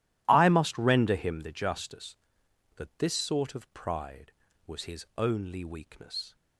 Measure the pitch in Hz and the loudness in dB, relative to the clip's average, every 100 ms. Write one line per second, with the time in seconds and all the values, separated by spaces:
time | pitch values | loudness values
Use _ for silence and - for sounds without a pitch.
0 | _ _ - 135 180 170 156 - 117 127 | _ _ 4 6 8 6 2 0 4 4
1 | 110 92 90 80 80 78 98 85 - - | 4 2 -2 -6 -10 -4 -4 -4 -10 -14
2 | - _ _ _ _ _ _ - 71 _ | -18 _ _ _ _ _ _ -16 -16 _
3 | 165 - - 147 135 127 - - - 82 | -2 -2 -2 -2 -2 -8 -14 -10 -4 -4
4 | 71 69 71 _ _ _ - 78 - 82 | -6 -16 -20 _ _ _ -14 -12 -10 -12
5 | - - 117 110 92 92 85 82 73 - | -12 -2 0 0 -4 -8 -8 -12 -14 -20
6 | - - - _ _ | -10 -10 -10 _ _